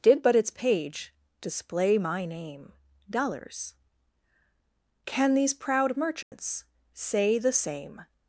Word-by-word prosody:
Did 475 +2 +7
but 245 -1 +6
its 220 -2 +5
page 155 - -2 0.3
display 185 +5 +1
my 180 -1 -2
name; 165 -4 -12 0.4
dollars - - -4 1.3
Can 270 0 +2
these 275 0 +4
proud 270 -1 0
merchants 320 +1 -4 0.3
say 215 +1 +1
the 255 +2 +2
same 150 - -2
225 Hz, 110 wpm, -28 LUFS, 170-270 Hz, 1.3 s, Did